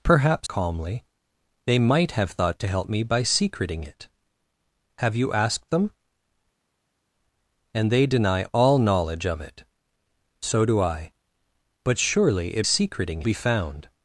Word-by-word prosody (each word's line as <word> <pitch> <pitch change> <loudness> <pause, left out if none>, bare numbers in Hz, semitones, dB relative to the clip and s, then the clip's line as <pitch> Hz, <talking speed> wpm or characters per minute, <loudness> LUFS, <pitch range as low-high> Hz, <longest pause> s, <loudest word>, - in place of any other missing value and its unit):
"Perhaps 160 -2 +4
calmly. 85 +5 -5 0.6
"They 125 0 +3
might 140 +8 +3
have 100 -6 -2
thought 90 -2 -2
to - - -4
help 95 +2 -3
me 110 +1 -1
by 115 +2 0
secreting 95 - 0
it. 75 - -17 0.9
Have 115 -2 0
you 130 +3 -1
asked 105 +2 -1
them?" 195 +6 0 1.8
"And 110 -1 0
they 130 +3 +5
deny 105 -9 +1
all 130 +4 +5
knowledge 90 -7 +1
of 80 -4 -3
it." - - -17 0.8
"So 110 -1 +1
do 110 -2 +2
I. 80 -3 -3 0.7
But 125 -2 +1
surely 95 - +2
it 110 - 0
secreting 95 - 0
be 110 - 0
found." 95 -12 -3
110 Hz, 135 wpm, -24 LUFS, 90-125 Hz, 1.8 s, they